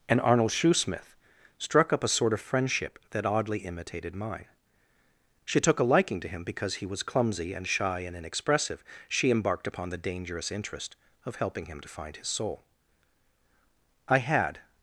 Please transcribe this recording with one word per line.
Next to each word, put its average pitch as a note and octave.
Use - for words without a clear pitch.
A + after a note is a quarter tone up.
And A#2+
Arnold A#2
Shoesmith -
struck -
up C#3+
a A#2
sort A2+
of G#2
friendship -
that G2+
oddly G#2+
imitated F2
mine. G2+
She -
took -
a C3
liking C3
to -
him E2+
because G#2
he -
was F#2+
clumsy F#2+
and F#2
shy F#2
and F2+
inexpressive; E2+
she -
embarked G2+
upon F#2
the F2+
dangerous F2+
interest -
of -
helping F#2
him D2+
to -
find D#2
his -
soul. G2+
I C3
had A#2